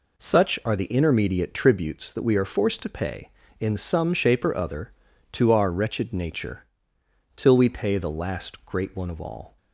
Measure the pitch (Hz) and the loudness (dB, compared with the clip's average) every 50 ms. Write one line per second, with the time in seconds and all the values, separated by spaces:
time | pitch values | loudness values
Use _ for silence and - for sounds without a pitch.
0 | _ _ _ _ - - - 170 - - - - - 117 107 95 98 - 120 127 | _ _ _ _ -4 2 4 4 4 4 -2 -6 -2 -2 -2 -2 -2 -2 0 2
1 | 151 160 131 107 104 95 92 90 82 - - - - 135 113 90 82 76 76 _ | 4 4 4 4 2 2 0 0 -2 -4 -6 4 4 4 4 4 -2 -6 -6 _
2 | - - - 113 123 117 107 98 98 - - 202 202 226 - - - 208 - - | -12 -10 -8 -4 0 2 2 2 0 0 0 0 0 0 -2 -4 -10 -12 -6 -6
3 | 101 71 60 - - _ _ _ _ _ _ _ 110 110 107 104 - - - 165 | -6 -6 -6 -10 -16 _ _ _ _ _ _ _ -2 -2 -2 -2 -2 0 0 0
4 | 165 170 175 - - 127 120 127 - 170 - - 90 73 73 73 - - - _ | 2 0 -2 0 2 2 2 2 0 -4 -2 -2 -6 -6 -8 -10 -12 -12 -16 _
5 | _ _ _ _ _ _ - - 123 113 113 107 101 92 85 90 107 110 - - | _ _ _ _ _ _ -2 0 4 4 4 4 4 0 0 -2 -2 -4 -2 -6
6 | 113 117 - 90 85 80 - - - 64 62 - _ _ _ _ _ _ _ _ | -6 -4 -4 -6 -6 -6 -8 -10 -12 -12 -14 -16 _ _ _ _ _ _ _ _
7 | _ _ _ _ _ _ _ - - 135 127 123 127 120 123 - - 104 98 98 | _ _ _ _ _ _ _ 2 6 6 8 8 6 2 2 -2 -2 -2 -2 0
8 | 87 78 76 78 85 92 95 87 - - - - _ - - 92 98 - - 92 | -2 -4 -4 -4 -4 -4 -6 -6 -8 -12 -16 -18 _ -6 -4 -4 -4 -4 -6 -8
9 | 90 87 85 78 82 - 55 57 - - _ _ _ _ | -6 -6 -8 -8 -10 -12 -12 -14 -16 -18 _ _ _ _